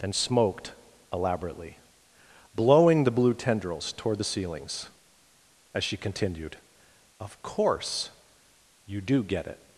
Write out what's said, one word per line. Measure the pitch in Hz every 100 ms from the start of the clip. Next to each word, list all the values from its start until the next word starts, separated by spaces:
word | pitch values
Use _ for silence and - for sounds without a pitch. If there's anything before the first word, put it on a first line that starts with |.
and | 95
smoked | - - 123 107 90 - - - - _
elaborately, | 90 92 87 87 78 82 - _ _ _ _ - - -
blowing | - 113 147 170 156
the | 127
blue | 117 123
tendrils | 117 131 110 90 80 -
toward | - 113 104
the |
ceilings | 104 107 90 78 - - - _ _ _ _ _ _ _ _
as | -
she | - 104
continued: | 95 - 98 82 78 - _ _ _ _ _ _
"Of | 101 -
course | - - 208 90 - - - - _ _ _ _ _ _ -
you | 101
do | 98 135
get | 98 92 -
it. | - -